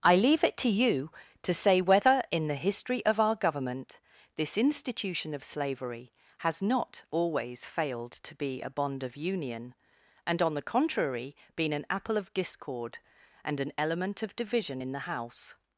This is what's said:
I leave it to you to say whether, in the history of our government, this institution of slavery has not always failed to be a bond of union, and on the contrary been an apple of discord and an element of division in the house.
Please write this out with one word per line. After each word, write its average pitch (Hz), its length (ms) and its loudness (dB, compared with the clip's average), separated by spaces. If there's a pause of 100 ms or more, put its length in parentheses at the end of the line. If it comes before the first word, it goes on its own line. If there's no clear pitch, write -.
I 180 120 8
leave 262 280 6
it - 140 2
to 254 120 2
you 190 420 2 (320)
to 180 100 0
say 185 260 4
whether, 196 520 6
in 160 160 0
the 147 80 0
history 202 500 -2
of 208 140 4
our 220 160 4
government, 135 640 -2 (360)
this 156 220 -2
institution 208 760 0
of 139 80 -8
slavery 127 680 -6 (280)
has 165 200 -2
not 220 520 -2
always 147 540 -2
failed 123 480 -4
to - 200 -14
be 139 300 -4
a - 80 -6
bond 139 320 -2
of 123 120 -8
union, 135 600 -6 (500)
and 170 160 0
on 160 140 2
the 143 80 -2
contrary 143 720 0 (200)
been 160 160 0
an 147 160 -4
apple 214 300 -2
of 196 160 -6
discord 123 640 -6 (460)
and 147 160 -2
an 135 180 -2
element 170 460 -2
of 202 120 -8
division 208 460 -2
in 131 140 -6
the 135 80 -6
house. 127 540 -8 (240)